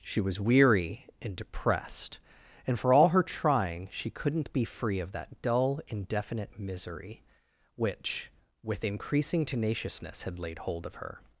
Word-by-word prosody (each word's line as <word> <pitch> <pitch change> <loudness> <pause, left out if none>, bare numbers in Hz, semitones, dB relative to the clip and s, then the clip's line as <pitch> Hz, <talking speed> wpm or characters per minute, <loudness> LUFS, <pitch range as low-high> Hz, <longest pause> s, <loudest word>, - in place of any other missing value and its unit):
She - - -3
was 95 0 -2
weary 115 -6 +5
and 100 - -7
depressed. - - -3 0.5
And 125 -3 0
for 125 0 +4
all 150 +6 +10
her 185 +2 +5
trying, 95 - 0
she 115 - -4
couldn't 150 +2 -3
be 125 -4 +1
free 105 -4 -3
of 90 +1 -6
that - - -10
dull, 130 +4 +2
indefinite 105 0 -5
misery 90 -5 -5 0.5
which - - -3 0.3
with 110 -1 -5
increasing 145 - +2
tenaciousness 115 -6 -1
had 90 -2 -7
laid 85 -2 -8
hold 85 0 -6
of - - -10
her. - - -11
110 Hz, 145 wpm, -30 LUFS, 95-130 Hz, 0.5 s, all